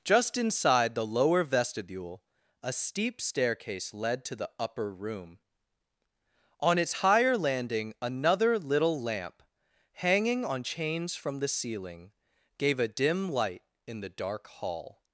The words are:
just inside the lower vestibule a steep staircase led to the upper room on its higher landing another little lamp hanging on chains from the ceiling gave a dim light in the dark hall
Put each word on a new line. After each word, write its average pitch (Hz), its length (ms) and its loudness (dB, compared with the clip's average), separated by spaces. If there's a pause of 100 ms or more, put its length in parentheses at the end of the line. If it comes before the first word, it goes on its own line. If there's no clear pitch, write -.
just 233 340 4
inside 131 580 2
the 113 100 0
lower 139 380 4
vestibule 95 800 -2 (400)
a 127 100 -4
steep - 460 -4
staircase 117 760 -2
led 113 320 -2
to 131 100 -8
the 104 140 -4 (100)
upper 104 340 -4
room 92 460 -10 (1200)
on 175 180 4
its 165 160 0
higher 233 440 4
landing 123 640 0
another 180 580 2
little 147 420 2
lamp 104 400 -4 (520)
hanging 220 500 0
on 131 200 -4
chains 165 520 -4
from 139 240 -6
the 139 80 0
ceiling 95 640 -6 (460)
gave 139 220 2
a 117 80 2
dim 170 440 0
light 107 300 0 (260)
in 113 140 -8
the 95 80 -8
dark 98 380 -6
hall - 540 -8 (120)